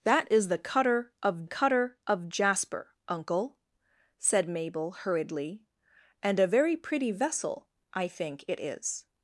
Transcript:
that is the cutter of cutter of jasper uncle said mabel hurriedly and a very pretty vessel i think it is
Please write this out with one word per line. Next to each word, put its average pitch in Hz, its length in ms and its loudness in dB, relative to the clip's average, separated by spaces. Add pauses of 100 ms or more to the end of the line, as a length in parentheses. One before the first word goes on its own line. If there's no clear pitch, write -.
that 226 280 4
is 214 160 4
the 175 100 0
cutter 240 640 0
of 170 240 -2
cutter 247 600 0
of 175 240 -2
jasper - 640 -2 (180)
uncle 175 480 -2 (600)
said 190 280 2
mabel 165 440 -4
hurriedly 165 720 -4 (600)
and 202 160 2
a 190 80 8
very 285 300 4
pretty 277 340 -2
vessel 214 580 -4 (260)
i 185 120 -2
think 156 400 -8
it 180 140 -4
is - 460 -8 (160)